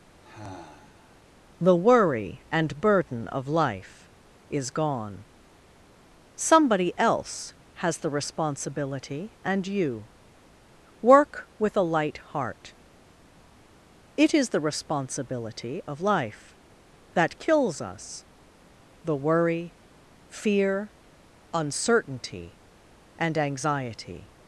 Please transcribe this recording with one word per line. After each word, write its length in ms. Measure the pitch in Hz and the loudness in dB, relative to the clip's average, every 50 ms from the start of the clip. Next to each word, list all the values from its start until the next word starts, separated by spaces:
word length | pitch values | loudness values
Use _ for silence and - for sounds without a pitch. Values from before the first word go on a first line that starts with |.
| _ - - - - - - 107 104 98 92 87 82 - - - - - - - - _ - - _ _ _ - _ _ - - | _ -20 -20 -20 -20 -20 -20 -18 -16 -16 -16 -16 -18 -20 -20 -20 -20 -20 -20 -20 -20 _ -20 -20 _ _ _ -20 _ _ -8 2
The 140 | 165 185 180 | 4 4 6
worry 680 | 170 180 233 254 240 202 165 135 113 104 87 - - - - | 6 6 6 6 6 6 2 0 -2 -4 -6 -10 -14 -8 -2
and 300 | 147 160 160 147 135 147 | 0 0 0 0 -4 0
burden 480 | - 214 208 185 156 - 127 117 110 | 2 4 4 4 2 0 -6 -8 -8
of 220 | - - 135 127 139 | -6 -6 -6 -4 -2
life 600 | 151 165 156 127 101 95 95 - - - - - - - - - - - - - | 0 0 0 0 -2 -6 -12 -16 -20 -20 -20 -20 -20 -20 -20 -20 -20 -20 -14 -8
is 220 | - 147 131 120 | -6 -6 -6 -4
gone. 540 | - - 156 151 139 120 107 104 98 95 107 - - - - - - - - - - - - - - - - - - - - - - | -4 -2 -2 -2 -2 -4 -6 -10 -12 -14 -18 -20 -20 -20 -20 -20 -20 -20 -20 -20 -20 -20 -20 -20 -20 -20 -20 -20 -20 -20 -20 -20 -12
Somebody 560 | - - - 320 320 311 254 214 185 180 170 - | -8 4 6 6 6 6 6 4 2 0 -2 0
else 560 | - 226 226 151 - - - - - - - - - - - - - - | 2 2 2 2 0 -2 -8 -12 -12 -12 -14 -16 -20 -20 -20 -12 -4 -4
has 140 | 170 165 | -2 -2
the 120 | - - 165 | -2 -4 -4
responsibility 1200 | 139 147 - - - - 165 151 143 - - 151 139 156 143 135 139 131 - - 139 143 185 226 - - - | -4 -4 -6 -6 -4 -4 -4 -4 -4 -6 -8 -8 -6 -6 -6 -6 -6 -10 -10 -10 -10 -10 -10 -12 -16 -8 -4
and 240 | 185 196 196 175 | -2 -2 -2 -2
you 400 | 196 202 202 175 139 120 110 107 - - - - - - - - - - - - - - - - - - - | -2 -2 -2 -2 -2 -2 -6 -10 -16 -20 -20 -20 -20 -20 -20 -20 -20 -20 -20 -20 -20 -20 -20 -20 -20 -14 0
work 480 | - 226 262 277 294 - - - - - _ _ | 6 8 8 8 8 4 -4 -16 -16 -16 _ _
with 160 | 214 202 - | -2 0 2
a 60 | 208 | 0
light 380 | 185 165 160 156 151 151 - - - - | 0 2 2 0 0 -2 -4 -10 -18 -8
heart. 460 | - 151 127 107 - - - - - - - - - - - - - - - - - - - - - - - - - - - - - - - - - | -6 -4 -4 -4 -6 -10 -18 -20 -20 -20 -20 -20 -20 -20 -20 -20 -20 -20 -20 -20 -20 -20 -20 -20 -20 -20 -20 -20 -20 -20 -20 -20 -20 -20 -20 -8 2
It 180 | - 294 311 - | 2 4 6 6
is 180 | 302 262 - | 2 2 2
the 100 | - 180 | 0 -2
responsibility 1200 | 147 156 - - - - 160 143 135 127 - - 135 - 131 123 117 107 104 - - 120 139 190 - | -2 -2 -4 -4 -6 -4 -4 -4 -2 -4 -6 -8 -6 -6 -6 -8 -8 -10 -12 -10 -10 -10 -10 -10 -10
of 140 | - 147 139 | -10 -10 -4
life 560 | 180 208 208 175 127 107 - - - - - - - - - - - - - - - - | -2 0 0 0 -2 -4 -8 -14 -20 -20 -20 -20 -20 -20 -20 -20 -20 -20 -20 -20 -20 -2
that 280 | - 180 165 165 - - | 2 2 2 2 0 -4
kills 420 | - - 320 302 269 202 151 - | 2 2 4 4 4 0 -2 -6
us, 420 | 127 95 90 107 - - - - - - - - - - - - - - - - - - - - - | -10 -10 -10 -14 -16 -16 -16 -16 -18 -20 -20 -20 -20 -20 -20 -20 -20 -20 -20 -20 -20 -20 -20 -8 -4
the 140 | 165 151 | -2 -2
worry, 640 | 135 139 156 160 170 170 170 165 170 170 170 - - - - - - - - - - - - | 0 2 2 2 4 4 2 0 -2 -6 -10 -16 -20 -20 -20 -20 -20 -20 -20 -20 -20 -20 -20
fear, 640 | - - - 220 202 202 196 196 196 196 214 208 - - - - - - - - - - - - - | -18 -4 0 2 2 2 2 2 0 -2 -6 -8 -14 -20 -20 -20 -20 -20 -20 -20 -20 -20 -16 -4 -4
uncertainty, 1040 | 170 156 147 - - - - 233 220 - 143 135 120 - - - 90 85 85 - - - - - - - - - - - - - | -2 -2 -2 -4 -2 2 2 2 2 2 -2 -10 -10 -10 -12 -12 -12 -14 -14 -18 -20 -20 -20 -20 -20 -20 -20 -20 -20 -20 -20 -6
and 200 | - 165 165 151 | -4 -4 -2 0
anxiety. 960 | 156 147 143 143 135 156 156 147 139 131 117 113 - - - 87 - - - - - - | 0 -2 -2 -4 -2 -2 -2 -2 -2 -4 -8 -12 -14 -14 -14 -14 -16 -16 -20 -20 -20 -20